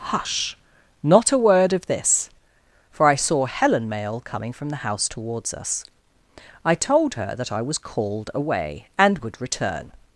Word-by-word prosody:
Hush! - - -2 0.4
not 205 - +6
a 270 - +5
word 190 -5 +5
of 185 - -2
this!" - - +3 0.6
for 155 - +3
I 145 - +7
saw 140 -1 +1
Helen 130 - +1
Mayle 105 +2 -6
coming 110 -1 -8
from 145 +4 -9
the 150 - -6
house 105 -6 -1
towards 115 0 -5
us. - - -4 0.8
I 165 0 +4
told 290 - +2
her - - -6
that 125 -1 -7
I 105 +2 -3
was 150 +7 -2
called 105 -1 -6
away, 130 - -4
and 195 -1 +5
would 115 -4 -11
return. 125 +1 -5
140 Hz, 165 wpm, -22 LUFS, 110-185 Hz, 0.8 s, I